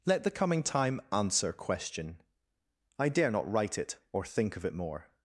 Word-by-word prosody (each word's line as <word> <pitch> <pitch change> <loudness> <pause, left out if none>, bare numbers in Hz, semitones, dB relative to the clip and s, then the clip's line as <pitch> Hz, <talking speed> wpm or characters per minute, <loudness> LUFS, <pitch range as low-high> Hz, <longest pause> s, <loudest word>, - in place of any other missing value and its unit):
Let 190 +1 +3
the 200 - +2
coming 170 -5 +2
time 135 -3 +2
answer 100 0 +3
question; 80 0 -5 0.7
I 140 - +3
dare 165 +4 +4
not 105 -3 -1
write 105 -2 +1
it - - -4
or - - -2
think 105 -5 -1
of - - -9
it - - -1
more. 80 -2 -7
110 Hz, 180 wpm, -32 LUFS, 90-155 Hz, 0.7 s, dare